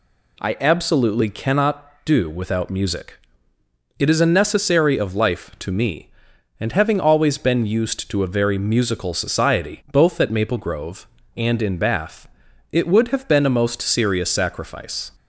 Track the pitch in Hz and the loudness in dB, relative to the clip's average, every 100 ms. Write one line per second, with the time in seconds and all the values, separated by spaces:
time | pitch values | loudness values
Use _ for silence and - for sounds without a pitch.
0 | _ _ _ _ 107 113 139 175 - 151 | _ _ _ _ -6 0 0 0 2 2
1 | 117 110 110 - - 139 143 - - _ | 2 2 -2 -2 -2 2 0 -2 -14 _
2 | - 143 82 82 90 92 - 95 98 - | 0 0 0 -6 -4 -4 -2 -2 -2 -4
3 | - - _ _ _ _ _ _ _ _ | -10 -20 _ _ _ _ _ _ _ _
4 | 143 160 165 180 208 202 - 170 151 139 | 0 4 4 4 2 0 2 2 4 2
5 | 101 95 107 87 - - - 92 117 80 | -2 0 0 0 -8 -12 -6 -2 -2 -4
6 | - - _ _ _ _ 113 180 214 208 | -16 -20 _ _ _ _ -4 0 0 2
7 | 151 156 156 135 131 123 107 113 110 - | 2 4 2 0 0 0 0 -2 -2 -6
8 | - 101 92 101 101 98 101 117 120 113 | -4 -2 -2 0 0 0 0 0 0 -4
9 | 92 85 - - 131 110 78 - - 139 | -4 -6 -4 -2 0 0 -4 -14 -2 2
10 | 170 - 139 110 107 117 90 78 78 95 | 2 2 0 0 -2 -2 -4 -6 -8 -12
11 | - _ _ - 117 117 104 90 110 98 | -18 _ _ -4 -2 0 -2 0 -2 -2
12 | 80 - - _ - _ _ 165 - 202 | -6 -16 -20 _ -20 _ _ -2 2 2
13 | 240 269 - 147 139 123 117 - - - | 2 -4 2 2 4 2 0 -2 -4 0
14 | 104 92 87 - 87 - 76 - - - | 0 0 -2 -2 -2 -4 -12 -14 -12 -12
15 | - _ | -12 _